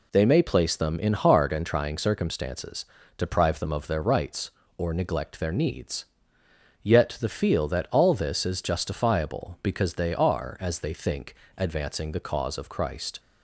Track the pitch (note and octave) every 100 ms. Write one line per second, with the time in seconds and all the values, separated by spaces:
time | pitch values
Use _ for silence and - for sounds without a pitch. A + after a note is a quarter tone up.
0 | _ G2 G#2+ E3 E3+ F#2+ E2+ - D#2 E2
1 | G#2+ G#2 E3+ G#2 C#2+ D#2+ E2 D#2 D2 D#2
2 | G#2+ G#2 E2 - C2+ B1+ - - - -
3 | - - F2 - D#2+ D#2 D#2+ D2+ D2 D#2
4 | E2+ C3 C#2+ - - _ _ - E2+ E2
5 | F2+ D#2+ D2+ - D#2+ F#2+ D#3+ - - -
6 | - _ _ _ _ _ _ _ G2+ A2+
7 | - - A#2 - G#3 G#2 D2+ F2 - B2+
8 | F3+ A#2+ D2 F2 F#2 F#2 - F2 - -
9 | A#2 F#2+ D2 - - F2 G#2 - F2+ -
10 | E2+ D#2+ D3+ E2 - - F2+ - - F2
11 | - C#2+ - - - - F#2 D#2 D2 -
12 | D#2 E2 - D2 C2 - - - D#2 -
13 | - - _ _